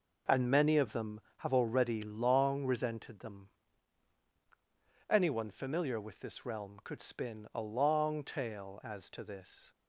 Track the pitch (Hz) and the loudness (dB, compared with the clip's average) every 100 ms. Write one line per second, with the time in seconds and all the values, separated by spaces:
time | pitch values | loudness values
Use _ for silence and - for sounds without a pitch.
0 | _ _ - 135 123 139 151 151 127 120 | _ _ 2 4 6 6 6 4 2 -2
1 | 107 107 _ _ 147 127 117 123 120 110 | -4 -8 _ _ 2 2 4 2 2 0
2 | 104 107 120 131 139 139 135 120 117 113 | -2 0 4 4 4 0 0 0 0 -4
3 | - 104 117 98 98 _ _ _ _ _ | -10 -12 -12 -12 -18 _ _ _ _ _
4 | _ _ _ _ _ _ _ _ _ _ | _ _ _ _ _ _ _ _ _ _
5 | - 208 175 113 110 - 135 160 151 113 | 2 4 4 2 -4 -6 -2 0 0 -2
6 | 104 - 117 - 120 110 101 101 - - | -4 -8 -10 -8 -6 -6 -6 -12 -10 -8
7 | - - 127 110 107 120 107 113 143 156 | -8 -6 -6 -6 -8 -6 -4 2 4 4
8 | 151 156 139 - 120 104 98 98 120 104 | 2 -2 -4 -4 -4 -4 -8 -10 -8 -8
9 | - - 104 98 92 - - _ | -8 -10 -8 -8 -10 -16 -16 _